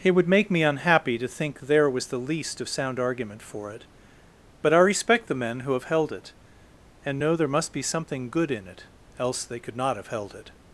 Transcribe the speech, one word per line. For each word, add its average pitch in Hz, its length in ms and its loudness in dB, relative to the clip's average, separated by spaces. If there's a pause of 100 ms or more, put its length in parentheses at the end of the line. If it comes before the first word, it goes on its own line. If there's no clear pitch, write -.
It 185 80 4
would 180 160 4
make 202 220 4
me 165 140 2
unhappy 143 560 2
to 123 80 -6
think 147 320 -8
there 147 300 4
was 127 180 -2
the 135 100 -6
least 143 420 -6
of 123 100 -8
sound 131 300 -4
argument 120 440 -4
for 104 280 -12
it. 113 140 -16 (760)
But 156 120 4
I 165 60 8
respect 208 480 4
the 147 80 -2
men 123 260 -4
who 131 120 -2
have 123 120 -2
held 160 260 0
it, 95 220 -12 (720)
and 139 160 -4
know 156 160 2
there 160 120 2
must 147 240 0
be 143 100 -6
something 135 480 -6
good 160 200 0
in 107 160 -4
it, 90 180 -20 (340)
else 127 260 -2
they 120 160 -10
could 113 160 -12
not 127 200 -2
have 98 120 -14
held 104 260 -8
it." 104 180 -18 (220)